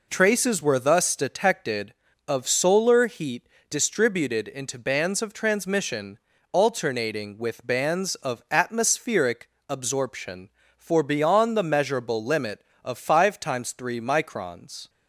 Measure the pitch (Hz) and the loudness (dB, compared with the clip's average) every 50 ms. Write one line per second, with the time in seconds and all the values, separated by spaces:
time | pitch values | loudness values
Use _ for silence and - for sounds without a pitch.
0 | _ _ - - 185 202 240 233 - 254 220 165 147 147 135 127 117 139 160 180 | _ _ 2 4 4 4 4 2 2 0 -2 0 2 2 2 2 4 4 4 4
1 | - - - - 139 123 _ - - 190 185 - _ - 107 104 104 101 _ _ | 2 0 -2 -4 -4 -6 _ 0 0 0 0 0 _ -4 -4 -4 -6 -8 _ _
2 | _ _ _ _ _ - 143 131 123 - - - - 180 196 214 226 240 240 240 | _ _ _ _ _ -4 -4 -4 -2 -2 -2 2 4 4 4 4 6 6 4 4
3 | 247 220 - - 165 139 120 120 _ _ _ _ _ _ 151 147 - - - - | 4 0 -2 -8 -6 -6 -6 -8 _ _ _ _ _ _ -4 -4 -4 -2 0 2
4 | 220 233 190 185 147 123 117 110 104 - - 139 139 127 - 123 113 135 135 143 | 2 2 2 0 -2 0 -2 -4 -4 -6 -10 -12 -12 -12 -12 -8 -4 -2 0 0
5 | 160 185 202 - 233 208 - - - 220 214 208 - 185 196 196 185 - 123 110 | 0 -2 -2 -4 -6 -6 -8 -4 -2 -2 -2 -2 -2 -2 -2 -2 -2 -4 -6 -8
6 | 101 98 98 _ _ _ _ _ _ _ - 175 208 233 - - - 147 127 120 | -8 -10 -14 _ _ _ _ _ _ _ 2 2 2 2 2 -2 -4 -2 -2 -2
7 | 113 110 104 107 104 104 101 104 117 117 110 - _ 123 123 127 135 156 170 185 | -2 -2 -4 -4 -8 -8 -10 -6 -6 -6 -6 -6 _ -2 -2 0 0 -2 -2 -2
8 | 190 175 - - - 135 120 110 _ _ 151 156 175 - 214 226 226 - - - | -4 -6 -6 -6 -6 -6 -6 -6 _ _ 0 0 0 0 -2 -2 0 0 0 -2
9 | - 254 226 180 135 120 117 _ - _ _ _ _ - 143 135 127 117 139 135 | -2 0 0 2 2 2 -2 _ -12 _ _ _ _ -10 -10 -8 -6 -4 -2 -2
10 | 135 120 - - - - 92 90 92 _ _ _ _ _ _ _ _ - 165 160 | -4 -4 -6 -14 -12 -12 -12 -14 -16 _ _ _ _ _ _ _ _ 2 2 2
11 | 147 135 147 147 147 160 185 214 226 233 226 220 185 156 151 147 143 127 139 127 | 2 2 0 2 2 4 4 4 4 4 0 -2 0 2 0 0 0 0 -4 -4
12 | 117 117 117 110 110 120 156 156 127 107 101 _ _ _ _ _ _ 123 123 - | -2 -4 -4 -4 0 0 0 0 0 -4 -8 _ _ _ _ _ _ -10 -10 -8
13 | - - 160 160 185 208 190 - - 160 131 123 117 - - - 127 123 120 117 | 0 4 4 6 6 4 2 -2 -6 -6 -4 -4 -6 -8 -10 -8 -8 -6 -6 -6
14 | 113 123 143 160 156 - - 110 95 87 87 92 - - - - - _ _ _ | -2 0 0 0 -2 -4 -10 -10 -10 -10 -12 -16 -18 -18 -18 -18 -18 _ _ _
15 | _ | _